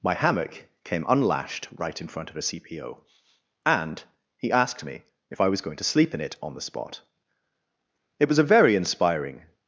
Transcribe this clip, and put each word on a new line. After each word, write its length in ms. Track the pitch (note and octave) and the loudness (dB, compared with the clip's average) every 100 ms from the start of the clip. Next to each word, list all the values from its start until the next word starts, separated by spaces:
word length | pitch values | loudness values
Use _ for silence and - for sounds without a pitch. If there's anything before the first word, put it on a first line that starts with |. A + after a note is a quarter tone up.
My 120 | F#2 | 0
hammock 520 | F#2 D#3+ G#2+ D#2+ - - _ | 2 0 0 -4 -10 -20 _
came 220 | - F2 - | -6 -4 2
unlashed 600 | C3 A2+ C#2+ - - - | 2 2 0 -4 -12 -12
right 240 | - E2 - | -8 -8 -6
in 60 | D#2+ | -10
front 240 | D#2+ C#2 | -10 -10
of 60 | C2+ | -6
a 40 | |
C 180 | - D#2+ | -6 -8
P 220 | - E2 | -12 -12
O 200 | B1 - _ _ _ _ _ _ D3+ | -10 -14 _ _ _ _ _ _ 0
and 360 | B2+ D#2+ D2+ - _ _ _ | 0 -2 -8 -14 _ _ _
he 140 | A#2+ | 0
asked 320 | B2 B2 - | 2 2 -4
me 200 | D2 B1 _ _ _ | -12 -14 _ _ _
if 120 | - | 0
I 80 | F#2+ | 0
was 120 | G2 | 2
going 140 | - | -4
to 80 | D2+ | -6
sleep 300 | - D3+ D#3 | -2 2 2
in 80 | D#2 | 0
it 160 | D2 - | -8 -8
on 140 | D2 | -12
the 60 | C2+ | -10
spot. 400 | - A#1+ - - _ _ _ _ _ _ _ _ _ _ _ _ | -10 -10 -10 -14 _ _ _ _ _ _ _ _ _ _ _ _
It 120 | C#3+ | 2
was 100 | D3+ | 4
a 140 | D3 | 6
very 220 | A3+ D3 | 6 8
inspiring 760 | G2+ E2+ - F2 D#2+ C#2 B1+ - _ | 4 0 0 2 2 -4 -10 -20 _